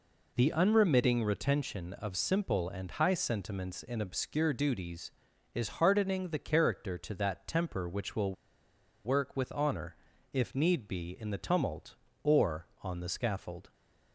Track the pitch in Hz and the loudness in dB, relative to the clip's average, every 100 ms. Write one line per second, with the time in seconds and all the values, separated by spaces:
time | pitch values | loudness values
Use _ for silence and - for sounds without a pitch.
0 | _ _ _ - 127 - 196 220 196 131 | _ _ _ 2 4 4 4 6 6 6
1 | 123 120 107 101 - 143 - 95 87 98 | 4 2 2 0 2 0 -2 -8 -8 -6
2 | 107 92 - 196 196 101 87 92 92 - | -6 -4 -2 -2 2 0 0 -4 -8 0
3 | 165 185 - 110 - 98 92 - - 117 | 0 2 0 -2 -2 -4 -4 -8 -6 -4
4 | 98 - - 151 160 147 147 104 87 85 | -4 -4 -4 0 0 0 0 0 -4 -8
5 | - _ _ _ _ 120 117 - 170 202 | -12 _ _ _ _ -4 -4 2 4 4
6 | 190 190 185 156 - 156 147 101 101 87 | 2 -2 -2 -6 0 2 2 0 -4 -6
7 | - 92 101 92 - 165 170 92 87 98 | -6 -2 -2 -2 -2 -2 -2 -4 -4 -4
8 | - - 101 95 _ _ _ _ _ _ | -4 -2 -2 -4 _ _ _ _ _ _
9 | 117 139 135 - 127 - 147 92 85 - | 0 0 0 -4 -4 -2 -2 -2 -6 -12
10 | - _ _ 135 120 135 165 170 104 92 | -20 _ _ -2 0 2 2 2 -2 -4
11 | 85 - 107 101 - 180 104 78 - - | -4 -6 -4 -4 0 0 0 -4 -12 -20
12 | _ _ 147 151 98 80 - _ 95 87 | _ _ 4 4 4 0 -10 _ -6 -4
13 | 87 - 117 98 - 87 - _ _ _ | -6 -2 -2 -2 -6 -12 -14 _ _ _
14 | _ | _